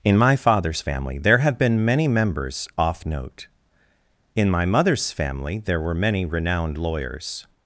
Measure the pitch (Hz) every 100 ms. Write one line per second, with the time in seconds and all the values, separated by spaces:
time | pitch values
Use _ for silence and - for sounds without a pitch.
0 | 107 101 123 139 120 104 85 80 - 67
1 | 67 67 80 120 147 117 127 113 113 135
2 | 156 113 110 76 67 - - - 82 80
3 | 80 76 64 - - _ _ _ _ _
4 | _ _ _ - 98 90 87 117 180 131
5 | - - 71 67 69 104 101 85 80 85
6 | 107 98 87 82 85 87 82 73 82 80
7 | 64 - - - - _